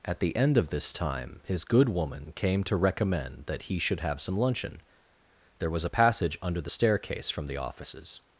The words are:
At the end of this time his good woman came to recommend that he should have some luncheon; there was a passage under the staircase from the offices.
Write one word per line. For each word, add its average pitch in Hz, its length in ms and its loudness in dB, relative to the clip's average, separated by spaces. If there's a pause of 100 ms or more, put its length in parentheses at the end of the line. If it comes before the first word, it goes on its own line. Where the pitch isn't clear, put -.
At - 160 -4
the 90 160 0
end 139 220 4
of 82 120 4
this 76 220 -2
time 67 520 -4
his 92 200 -2
good 131 240 6
woman 78 480 -2
came 95 280 2
to 101 120 0
recommend 90 720 0
that - 180 -6
he 92 140 -2
should 87 220 0
have 73 220 -2
some 95 160 0
luncheon; 123 440 -2 (800)
there 85 100 -2
was 80 160 0
a 85 100 -4
passage 117 480 4
under 85 200 -2
the 73 100 -6
staircase - 640 0
from 73 180 -6
the 69 80 -6
offices. - 640 -8 (200)